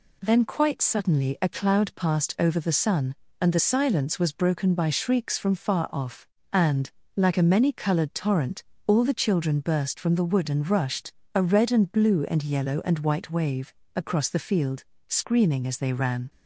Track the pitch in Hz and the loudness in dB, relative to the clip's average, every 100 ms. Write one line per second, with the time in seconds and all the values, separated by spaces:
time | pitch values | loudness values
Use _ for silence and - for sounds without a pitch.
0 | _ _ 190 233 226 - 302 - - 214 | _ _ 2 2 2 0 0 0 -2 0
1 | 190 147 135 - 185 - 202 196 208 - | 2 2 0 -2 -4 -2 0 2 0 -2
2 | 170 156 - - 170 165 160 - 220 175 | -2 0 -2 0 0 0 -2 -2 0 0
3 | 131 - - _ 175 165 - 262 285 175 | -2 -6 -18 _ 0 2 0 0 0 0
4 | 135 - 170 - 180 180 185 175 160 - | -2 -2 -4 0 -2 0 0 0 0 -2
5 | - 254 - - 196 190 - 185 - - | 0 -2 -2 -4 -2 -2 0 -2 -2 -4
6 | 127 - _ _ _ 196 160 135 135 - | -6 -10 _ _ _ 2 2 0 -4 -10
7 | - - 185 175 170 196 277 - 202 175 | -10 0 0 4 4 4 2 0 -2 0
8 | 151 - 208 190 131 - - - - 214 | -2 -4 0 0 0 -6 -16 -8 0 2
9 | 247 254 - 180 160 147 143 156 139 - | 2 -2 0 0 2 0 0 -2 -2 -4
10 | 165 170 175 196 151 147 151 202 131 - | 0 0 2 0 0 -2 0 0 0 -6
11 | - - - 196 180 208 233 240 185 214 | -12 -20 -4 -2 2 2 4 2 2 2
12 | 214 185 - 160 147 139 135 147 - 160 | 2 2 0 -2 0 -2 0 -2 0 0
13 | 151 151 - 165 156 131 131 _ - - | 0 -2 -2 -4 -2 -4 -8 _ -10 -10
14 | - 160 - 160 - 185 139 135 - - | -4 -2 -2 -4 -2 0 0 -4 -12 -20
15 | _ - - 240 190 135 127 131 131 127 | _ -6 0 2 2 2 -4 -4 -4 -2
16 | 131 123 123 _ | -2 -2 -8 _